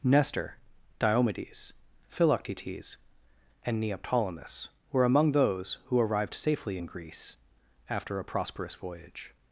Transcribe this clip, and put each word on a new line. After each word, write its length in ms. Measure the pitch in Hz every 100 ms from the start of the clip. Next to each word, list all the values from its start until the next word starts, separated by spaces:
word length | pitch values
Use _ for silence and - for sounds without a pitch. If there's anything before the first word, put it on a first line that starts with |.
Nestor, 540 | 127 143 143 92 85 - - - - -
Diomedes, 720 | 107 113 120 95 - - - - - - _
Philoctetes, 880 | - 165 120 - 98 - 90 - - - - _ _ _ _
and 160 | - 113
Neoptolemus 920 | 110 95 - 127 101 85 - - - _ _
were 140 | 135
among 260 | 123 135 156
those 460 | 143 123 95 95 -
who 140 | - 123
arrived 340 | 110 104 104
safely 460 | - - 151 - 95
in 80 | 87
Greece 500 | 90 82 - - - _ _ _ _ -
after 280 | 110 - 98
a 60 |
prosperous 540 | 90 101 90 - 90 -
voyage. 580 | 92 85 80 - - _ _